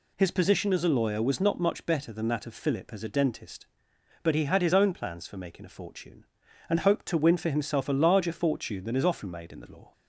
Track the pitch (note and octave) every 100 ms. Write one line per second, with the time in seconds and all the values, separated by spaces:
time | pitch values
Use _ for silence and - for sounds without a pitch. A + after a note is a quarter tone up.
0 | _ - F#3 - E3+ G3+ G#3 F3+ E3+ C3
1 | A2 G#2+ A#2 D#3+ G3 - F3 - - C#3+
2 | C3 G#2+ A2 A#2 A#2 - D#3 A2+ - G#2+
3 | G#2+ C#3+ C#3 - - - - _ _ _
4 | _ _ E3 D3 C#3+ F#3+ F3 F#3 G3+ F3
5 | G2 E2+ - F#2+ F2 - F#2+ - F2 -
6 | - - - _ _ - - D#3+ G3 G#3+
7 | - E3 D#3+ F3 E3+ C#3+ C#3+ C#3+ C3 C#3
8 | E3 F#3+ E3+ D#3 E3 D3 - F#2+ G2 B2+
9 | D#3+ - G2 E2+ E2+ - - D#2+ - _